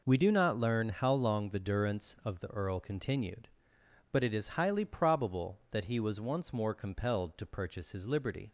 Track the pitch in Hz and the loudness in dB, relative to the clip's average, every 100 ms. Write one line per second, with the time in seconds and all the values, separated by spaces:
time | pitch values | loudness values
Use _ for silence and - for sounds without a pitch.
0 | - 131 190 214 175 117 117 113 113 98 | 4 6 6 6 4 4 2 2 0 0
1 | 131 135 117 107 104 98 95 101 104 104 | 2 4 4 2 0 -2 0 2 2 0
2 | - - 113 92 95 107 95 92 - 98 | -6 -6 -6 -6 -8 -4 -2 -2 -4 -6
3 | - 139 95 92 - - _ _ _ - | -2 0 -2 -6 -16 -20 _ _ _ -20
4 | _ 143 123 107 - - 185 202 208 - | _ 0 2 0 -2 0 0 0 -4 2
5 | 165 160 113 90 90 95 _ 107 98 120 | 2 4 0 -2 -6 -8 _ -6 -2 0
6 | 107 107 117 160 170 120 110 107 101 95 | 0 -2 -4 -4 -4 -2 -2 -2 -6 -4
7 | 123 107 90 - 101 - 90 - 87 98 | -2 0 -2 -6 -10 -6 -6 -6 -8 -8
8 | 101 147 127 95 104 | -2 -2 -2 -6 -12